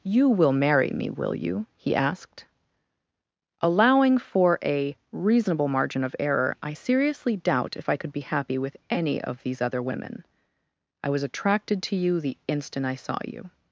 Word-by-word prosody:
"You 240 +8 +4
will 170 - +5
marry 140 0 +4
me, - - -4
will - - -3
you?" 95 +6 -4
he - - -2
asked. - - -2 1.2
"Allowing 255 +10 +6
for 180 -7 +3
a 140 0 -1 0.2
reasonable 190 -7 +2
margin 135 -1 0
of 130 - -4
error 140 -2 +1
I 150 0 -5
seriously 255 - 0
doubt 130 -9 -1
if - - -12
I - - +3
could 145 0 -9
be 145 - -5
happy 135 -2 -3
with 135 +1 -5
any 160 -4 -1
of 125 +1 -7
these 130 -1 -5
other 125 0 -1
women. 130 +1 -7 0.8
I 140 - -2
was 140 0 0
attracted 200 - -1
to 200 - -2
you 180 -1 +1
the 140 -4 -5
instant 140 -2 -3
I 130 - -2
saw 130 - -6
you." 230 -4 -11
150 Hz, 170 wpm, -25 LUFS, 135-200 Hz, 1.2 s, Allowing